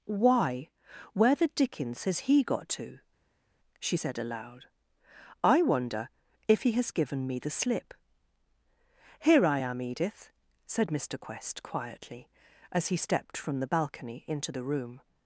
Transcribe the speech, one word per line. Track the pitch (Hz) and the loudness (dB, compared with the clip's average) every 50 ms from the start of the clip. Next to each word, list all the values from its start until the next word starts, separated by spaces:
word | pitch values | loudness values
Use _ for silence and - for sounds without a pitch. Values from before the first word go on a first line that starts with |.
| _ | _
"Why, | - 214 196 220 247 254 247 180 135 127 127 - _ _ _ _ - - - - - _ | -6 -2 4 4 4 4 4 2 0 -2 -6 -10 _ _ _ _ -20 -20 -20 -20 -8 _
where | 185 220 247 285 | 4 6 6 6
the | - 339 302 | 4 2 0
dickens | _ - 277 - - - 139 117 120 - - | _ 0 0 0 0 -6 -6 -6 -6 -4 -4
has | 185 180 - | -4 -4 -2
he | - - 285 294 254 | 2 4 4 4 4
got | - 120 - - - | 2 -2 -2 -2 -8
to?" | - - 117 - 131 131 _ _ _ _ _ _ _ _ _ _ _ _ _ _ _ - | -8 -8 -8 -12 -14 -18 _ _ _ _ _ _ _ _ _ _ _ _ _ _ _ -10
she | - - 180 | -4 -2 -2
said | 160 - 143 123 117 | -2 -2 -4 -4 -4
aloud; | 117 117 117 113 113 120 123 127 - _ _ _ _ _ _ _ _ _ - - - - - _ | -6 -6 -6 -8 -10 -14 -18 -20 -20 _ _ _ _ _ _ _ _ _ -20 -20 -20 -20 -6 _
"I | - 185 247 330 349 | 4 6 6 6 6
wonder | 262 151 127 123 120 107 107 117 - _ _ _ _ _ _ _ | 4 4 2 2 -2 -4 -4 -6 -8 _ _ _ _ _ _ _
if | - 220 - | 4 4 4
he | - 254 214 | 4 2 2
has | 240 240 - - | 2 -2 0 0
given | - 147 - 143 135 131 | -2 0 0 -2 -4 -2
me | 131 127 123 | -2 -4 -4
the | - 151 | -4 -6
slip?" | - - - 247 233 - - _ - _ _ _ _ _ _ _ _ _ _ _ _ _ _ _ _ _ _ _ _ _ _ - - | -4 -2 -2 -2 -2 -2 -4 _ -20 _ _ _ _ _ _ _ _ _ _ _ _ _ _ _ _ _ _ _ _ _ _ -20 -20
"Here | _ - 302 330 285 196 | _ 4 6 6 6 6
I | 156 143 | 4 2
am, | 139 131 127 127 123 | 0 -2 -2 -4 -4
Edith," | 127 123 123 - 160 208 - - - - _ _ _ _ _ _ _ | -4 -6 -2 -2 -2 -4 -4 -10 -20 -20 _ _ _ _ _ _ _
said | - - - 220 - | -6 0 0 0 2
Mister | 156 143 - - - | 0 -4 -4 -6 -10
Quest | 127 - - 113 - - - - - | -10 -8 -12 -12 -12 -12 -12 -12 -12
quietly, | - - - 127 120 120 - - - - 127 120 131 _ _ _ _ _ _ _ - - | -12 -6 -6 -6 -6 -6 -10 -14 -14 -14 -14 -16 -16 _ _ _ _ _ _ _ -20 -4
as | - 120 - - | -4 -4 -2 -2
he | 180 | -4
stepped | 165 - - 185 - - _ - | -4 -2 -2 -2 -2 -2 _ -14
from | - - 160 139 131 | -10 -6 -4 -4 -4
the | 131 127 | -2 0
balcony | - 165 156 - - - 139 117 117 131 _ | 0 0 0 -2 -6 -12 -12 -12 -12 -12 _
into | - 156 143 139 - | -6 -6 -6 -6 -6
the | 127 127 123 | -8 -8 -4
room. | 135 147 143 123 120 123 131 _ _ _ _ _ | -4 -4 -4 -4 -8 -14 -18 _ _ _ _ _